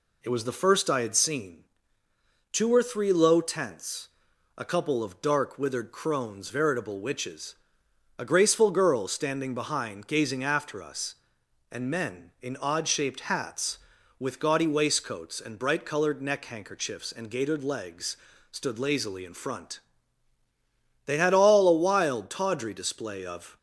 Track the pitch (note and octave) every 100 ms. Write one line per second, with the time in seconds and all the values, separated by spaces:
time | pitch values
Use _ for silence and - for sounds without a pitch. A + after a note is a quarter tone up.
0 | _ _ A#2 A#2+ A#2 - F#3 F#3+ - C3+
1 | A2+ G#2 - D3 F#2+ E2 _ _ _ _
2 | _ _ _ _ _ - A3+ B3 A#3+ G#3
3 | G3+ F3+ D#3+ E3+ E3 D#3 A#2+ E2+ - -
4 | - _ _ _ _ - - F3 D3+ B2
5 | G#2+ F2+ C#3+ D3 B2+ - C#3 B2 A2 -
6 | D#3+ D3 A#2 G2 F#2+ C#3 D#3 B2 A2 G2
7 | A2+ C#3+ - D#2 - - _ _ _ _
8 | _ - B2 E3+ G#3 - G#3+ F3 F#3 B2+
9 | F#2 - D3 C3+ C3 A#2+ G#2+ D3 A2+ G2+
10 | - D3+ C#3 C3 C3+ D3 - G2+ D2+ C2+
11 | - - _ _ _ _ _ A#2+ B2+ E3+
12 | C#3+ F2+ F2 _ B2+ C3+ C#3 D#3 D#3+ -
13 | C#3 - - F3+ E2 - - - - _
14 | _ _ C3 - D#3 D#3+ E3 D3 D3+ -
15 | - G2 E2 - A#2 G#2+ B2+ E3 - D3+
16 | D3+ C3 C#3 C#3 - A2+ F#2 G2 - G2
17 | - - A2+ B2 C#3 D#3 C3+ C3+ F#2 E2+
18 | - - - - _ - A#2+ A2 C#3 C#3
19 | A2 F#2+ F#2 - C3+ G#2+ D#2+ - _ _
20 | _ _ _ _ _ _ _ _ _ _
21 | - D3 F3+ F#3+ G3+ G#3 F#3 E3 F3+ G3
22 | D#3+ B2 G2 - F#3+ D#3+ A2+ F#2 F#2 -
23 | A2 G2 F2+ F2 - -